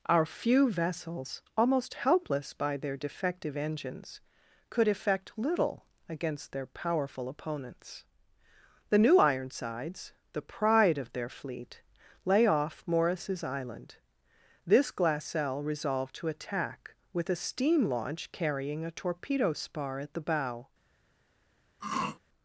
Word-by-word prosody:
Our 165 -1 +6
few 250 +9 +4
vessels, 170 -5 -4
almost 250 +3 +3
helpless 265 - +2
by 145 0 -1
their 140 -1 -4
defective 165 +2 -4
engines, 150 +1 -5 0.5
could 230 -2 +3
effect 200 -1 0
little 290 +11 0 0.2
against 155 -2 -4
their 135 -1 -5
powerful 140 -6 -3
opponents. 145 -2 -9 0.8
The 210 - +6
New 310 - +9
Ironsides, 130 - +1 0.2
the - - -4
pride 215 -8 +5
of 125 -3 -7
their 120 -1 -4
fleet, 125 -2 -11 0.4
lay 200 +5 +6
off 155 -5 +1
Morris's 170 +2 +1
Island. 130 -3 -6 0.7
This 250 +9 +6
Glassell 150 -4 0
resolved 140 -3 -2
to 165 - -4
attack 170 +4 -5 0.2
with 170 -1 -2
a 180 - +1
steam 280 - +2
launch 130 +6 -3
carrying 150 -1 -2
a 165 - -5
torpedo 180 - -1
spar 140 -3 -5
at 145 +1 -8
the 170 - -5
bow. 135 -6 -2
160 Hz, 120 wpm, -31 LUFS, 140-190 Hz, 0.8 s, New